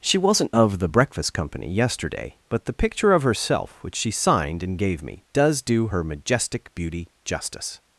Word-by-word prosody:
She 195 - +5
wasn't 195 -4 +4
of 110 -4 +5
the 90 - 0
breakfast 85 - +2
company - - -6
yesterday, 115 +3 -2
but 115 - -3
the - - -3
picture 220 -2 +3
of 175 -5 +5
herself 115 -7 0
which - - -12
she - - -1
signed 85 +5 +2
and 90 0 -4
gave 90 -6 -1
me 90 +4 -14
does 145 -1 +4
do 115 -1 +1
her 90 -5 -2
majestic 75 -3 -2
beauty 85 0 -7 0.2
justice. - - -5
110 Hz, 180 wpm, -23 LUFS, 85-140 Hz, 0.2 s, She